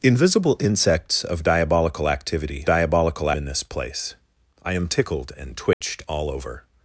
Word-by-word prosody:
'Invisible 150 - +5
insects 95 -5 +2
of 85 -2 -5
diabolical 85 0 +2
activity 75 -3 -4
diabolical 80 -2 +2
in 75 -1 -6
this 70 +1 -2
place. - - -7 0.5
I 90 - -3
am 90 -1 -2
tickled - - -2
and - - -14
twitched - - -2
all 75 -1 -4
over. 70 0 -10
85 Hz, 140 wpm, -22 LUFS, 75-90 Hz, 0.5 s, Invisible